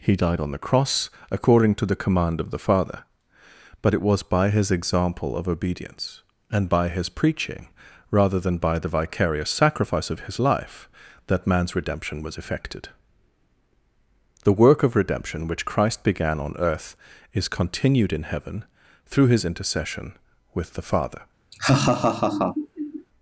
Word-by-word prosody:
He 105 - +3
died 85 -2 0
on 75 -2 -4
the 70 - -9
cross 130 +1 +2 0.2
according 115 -3 +5
to 105 - -2
the 100 -1 -1
command 85 -4 0
of 80 - -5
the - - -8
Father, - - +1 0.8
but - - +3
it - - +1
was 100 0 +2
by 95 +2 +2
His 105 -1 +1
example 90 0 0
of 85 +1 -5
obedience 90 +1 -5 0.3
and 100 -4 -1
by 85 0 +3
His 85 0 -4
preaching 155 - -2 0.4
rather 100 -2 +4
than 90 -1 -1
by 80 -1 0
the 80 - -4
vicarious 80 -1 -1
sacrifice 150 0 +1
of - - -9
His - - -8
life - - -1 0.4
that 90 -1 0
man's 90 -2 +1
redemption 75 +1 -5
was 80 0 -9
effected. - - -9 1.5
The 100 0 +4
work 135 +6 +8
of 120 -4 +3
redemption 80 -4 -1
which 85 - -4
Christ 105 +1 0
began 80 -7 0
on 75 - -7
earth - - -2 0.3
is - - -1
continued 100 +5 +1
in 80 0 -3
Heaven - - -8 0.4
through 140 -2 +4
His 115 -6 +4
intercession 85 - -4 0.4
with - - -6
the - - -9
Father. - - -3
90 Hz, 145 wpm, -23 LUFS, 85-105 Hz, 1.5 s, work